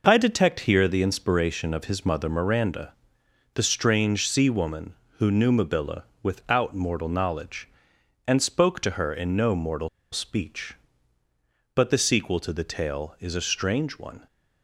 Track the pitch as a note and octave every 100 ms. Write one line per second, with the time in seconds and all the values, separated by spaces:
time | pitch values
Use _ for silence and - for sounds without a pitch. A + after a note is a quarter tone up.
0 | - A3+ A#3 - F3+ - - F#2+ F#2+ F#2
1 | F#2+ - - F2 E2+ - E2 D#2+ - G2
2 | F2+ D#2 D#2+ D#2+ F#2 A2+ G#2+ D2+ - _
3 | _ _ _ _ _ - A2+ - A#2 G#2+
4 | G#2+ G#2 - - C3+ A2 D#2+ D#2 E2 -
5 | _ _ G#2 G#2 A#2+ B2 E2 D#2+ D2 E2
6 | - _ G2+ - - B2 A#2 F#2+ F2 E2+
7 | E2 F2 F#2 D#2 E2 - - _ _ _
8 | _ _ - C3 - - F3 - G2+ F2+
9 | D#2 D2+ F2+ F#2+ A#2 F2+ D#2+ D#2 D#2+ _
10 | _ - - A2+ D#2+ - - - _ _
11 | _ _ _ _ _ _ _ - B2 C3
12 | - A#2 - F2 - E2 E2 - D#2 C#2+
13 | D#2 - F2+ F2 - - F#2+ A#2+ D3+ -
14 | - - - _ _ _